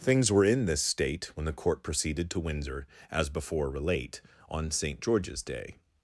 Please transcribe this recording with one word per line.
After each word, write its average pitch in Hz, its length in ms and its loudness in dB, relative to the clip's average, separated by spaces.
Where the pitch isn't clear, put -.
Things 127 300 4
were 101 120 8
in 117 220 6
this 78 160 2
state 73 440 -2
when 76 100 -4
the 78 80 -2
court 80 300 0
proceeded 82 480 -2
to - 80 -2
Windsor, 71 480 -6
as 78 180 0
before 76 400 -2
relate, 71 500 -4
on 78 240 -4
Saint 73 300 -4
George's 110 400 0
day. - 340 -10